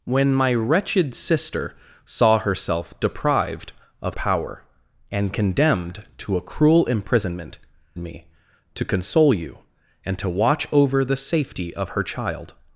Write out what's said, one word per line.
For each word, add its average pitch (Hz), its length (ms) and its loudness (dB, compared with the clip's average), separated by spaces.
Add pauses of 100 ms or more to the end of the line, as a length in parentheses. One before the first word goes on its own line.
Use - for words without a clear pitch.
"When 135 280 2
my 131 220 2
wretched 143 580 0
sister - 640 -2 (300)
saw 110 340 4
herself 90 600 -2
deprived 95 720 -2 (280)
of 92 140 -4
power 82 540 -2 (460)
and 101 220 -2
condemned 98 720 0 (140)
to 95 180 -2
a 87 60 -2
cruel 156 420 4
imprisonment, 98 720 -2 (400)
me 85 300 -10 (480)
to 110 100 -4
console 139 480 2
you 80 260 -4 (460)
and 95 140 -2
to 98 100 -2
watch 113 420 0
over 135 320 2
the 131 140 -2
safety - 580 -4
of 95 140 -4
her 101 140 -2
child. 82 500 -6 (220)